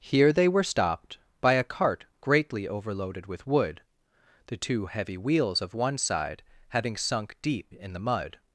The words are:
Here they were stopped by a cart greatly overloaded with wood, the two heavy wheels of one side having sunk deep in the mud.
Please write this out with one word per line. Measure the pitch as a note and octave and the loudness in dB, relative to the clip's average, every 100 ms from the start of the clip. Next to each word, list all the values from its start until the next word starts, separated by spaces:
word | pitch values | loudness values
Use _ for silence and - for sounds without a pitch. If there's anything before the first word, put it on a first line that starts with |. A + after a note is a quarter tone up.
Here | - C3+ C#3+ | 2 6 6
they | D#3 F3+ | 6 4
were | F#3+ | 4
stopped | F#3 - F2+ E2 _ - _ _ | 0 2 0 0 _ -20 _ _
by | B2+ | 2
a | C3 | 4
cart | B2 - E3 F#2 - _ | 0 0 0 0 -10 _
greatly | - D3 D3+ A2 F#2+ | 2 2 2 -6 -4
overloaded | G#2 G#2+ G2 F#2+ F#2+ F2 | -6 -4 -4 -4 -6 -8
with | F2+ | -10
wood, | - C#3+ F#2 D2 _ _ _ _ _ _ - | 0 2 2 -4 _ _ _ _ _ _ -12
the | - | -8
two | - A#2+ F#2+ | -2 -2 -2
heavy | A2 G2 F#2 | -6 -6 -6
wheels | A2+ D#3+ A2+ F2+ | 0 0 2 -2
of | F#2 | -4
one | A2+ B2+ C#3 | -2 -2 -2
side | - E2+ D2 - - - - | -2 -2 -2 -8 -16 -20 -4
having | A#2 A#2 G#2+ | -2 -2 -6
sunk | - A#2+ G#2 - | -2 -4 -4 -6
deep | D3+ A#2+ - | -4 -4 -6
in | E2+ F#2+ | -16 -12
the | F2+ | -6
mud. | A2+ A2+ D2 - _ | -2 -2 -4 -14 _